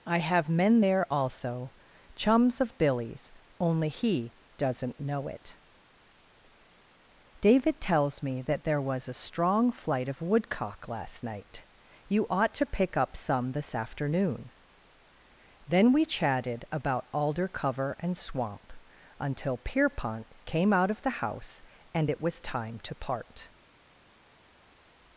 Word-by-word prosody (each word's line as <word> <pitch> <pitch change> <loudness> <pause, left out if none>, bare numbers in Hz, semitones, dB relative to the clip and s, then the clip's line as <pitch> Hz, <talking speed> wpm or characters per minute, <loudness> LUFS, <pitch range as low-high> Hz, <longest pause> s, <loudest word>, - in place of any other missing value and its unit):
I 170 0 +2
have 170 -2 +2
men 200 +8 +6
there 190 -3 +4
also, 130 -2 -2 0.4
chums 235 +4 +4
of 250 -3 -1
Billy's 125 -7 0 0.3
only 165 -3 +2
he 150 - -1 0.2
does 130 -3 -1
n't 125 -2 -5
know 140 -1 -4
it. - - -11 1.8
David 260 +9 +5
tells 145 -6 +1
me 130 -2 -3
that 150 +2 -1
there 150 -2 +1
was 135 -1 -3
a 125 - 0
strong 205 +8 +3
flight 135 - -2
of 140 +3 -6
woodcock 215 +7 -1
last - - -8
night. - - -10 0.4
You 210 +2 +2
ought 210 +5 +2
to 290 - +3
pick 190 -8 -1
up 130 - 0
some 125 0 0
this 145 +2 -4
afternoon." 145 - -2 1.1
Then 195 +8 +7
we 305 +4 +5
chatted 130 - 0
about 140 -4 -2
alder 150 +6 0
cover 135 -3 -3
and 175 +2 -2
swamp 120 - -6 0.5
until 135 -2 -2
Pierpont 120 - -1 0.2
came 175 +6 +3
out 185 0 +5
of 215 - -3
the 265 - -2
house - - -5 0.3
and 160 -3 +1
it 150 - -2
was 170 +1 -1
time 115 -3 -6
to - - -6
part. - - -7
155 Hz, 135 wpm, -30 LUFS, 130-190 Hz, 1.8 s, Then